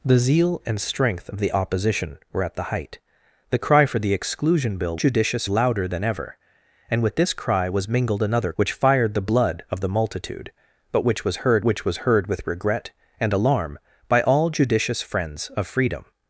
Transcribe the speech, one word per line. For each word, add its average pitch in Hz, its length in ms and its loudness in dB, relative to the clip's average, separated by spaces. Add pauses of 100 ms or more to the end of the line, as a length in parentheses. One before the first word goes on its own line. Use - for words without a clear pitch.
The 127 160 6
zeal 165 460 2
and 107 160 -2
strength - 480 -2
of 101 80 -8
the 101 140 0
opposition 92 640 -2 (160)
were 95 100 -2
at 87 120 -6
the - 160 -6
height. 90 260 -6 (540)
The 120 80 0
cry 147 260 4
for 123 140 -4
the 101 160 0
Exclusion 135 600 -2
Bill 85 200 -2
judicious 117 560 0
louder 107 380 0
than 87 160 -4
ever, 107 340 -4 (540)
and 117 100 0
with 110 160 0
this 175 160 0
cry 92 380 0
was 98 180 -2
mingled 113 340 0
another 107 340 0
which 104 160 0
fired 127 420 2
the 98 120 -2
blood 110 440 2
of 92 100 -4
the 92 80 -2
multitude, - 640 -4 (420)
but 104 100 2
which 113 220 0
was 95 120 -2
heard 110 280 2
which 110 220 0
was 92 120 -2
heard 107 300 2
with 101 220 -4
regret 104 420 -4 (300)
and 107 120 0
alarm 101 460 0 (300)
by 120 140 4
all 151 280 2
judicious 120 500 0
friends 78 500 -6
of 101 180 -4
freedom. 117 380 -2 (240)